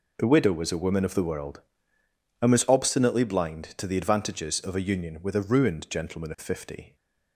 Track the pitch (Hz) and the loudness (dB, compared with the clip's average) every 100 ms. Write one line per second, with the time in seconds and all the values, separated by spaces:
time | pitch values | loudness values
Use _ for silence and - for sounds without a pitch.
0 | _ - 113 156 113 82 82 87 92 98 | _ -2 4 6 6 2 -2 -2 0 0
1 | 92 - 82 76 71 - _ _ _ _ | 0 0 -2 -4 -8 -12 _ _ _ _
2 | _ _ _ _ 120 120 - 131 - 135 | _ _ _ _ 4 4 6 4 4 2
3 | 123 110 117 95 82 80 78 - 95 92 | 4 4 0 0 -2 -6 -14 -10 -4 -2
4 | 87 107 104 92 78 - 98 92 92 95 | 2 0 0 -8 -6 -6 -4 -4 -2 -2
5 | 85 80 95 104 95 131 123 80 - 85 | -4 -8 -4 -2 0 2 2 -2 -6 -6
6 | 82 82 80 80 - 92 - - - _ | -6 -8 -10 -10 -6 -6 -6 -16 -16 _
7 | _ _ _ | _ _ _